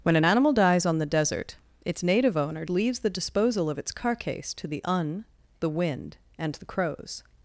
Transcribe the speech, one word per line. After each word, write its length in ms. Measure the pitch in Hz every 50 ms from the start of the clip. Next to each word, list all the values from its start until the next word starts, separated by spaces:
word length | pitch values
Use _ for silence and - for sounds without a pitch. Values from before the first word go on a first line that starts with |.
| _
When 120 | 180 165
an 100 | 160
animal 300 | 156 170 196 240 269 302
dies 320 | 277 226 196 180 180 180 180
on 140 | 180 160 160
the 60 | 156
Desert 520 | 147 - 156 156 - - - - - - - _ _ _ _ _
its 200 | 180 170 - 180
native 320 | 180 185 233 262 254 175
owner 280 | 156 143 151 160 160 160 156
leaves 300 | 180 180 214 247 247 -
the 100 | - 208
disposal 600 | 185 185 - - - 196 214 247 226 208 165 151
of 80 | 147 139
its 140 | - -
carcase 600 | - - - 240 240 233 - 156 - - - - -
to 140 | - - 156
the 140 | 156 - -
un, 400 | 175 185 185 165 147 160 202 226 _ _ _ _ _ _ _
the 100 | - 160
wind, 460 | 151 165 180 165 135 - - - - _ _ _ - -
and 160 | 160 156 147
the 120 | - -
crows. 580 | - - - 180 160 - - - - - - _ _ _ _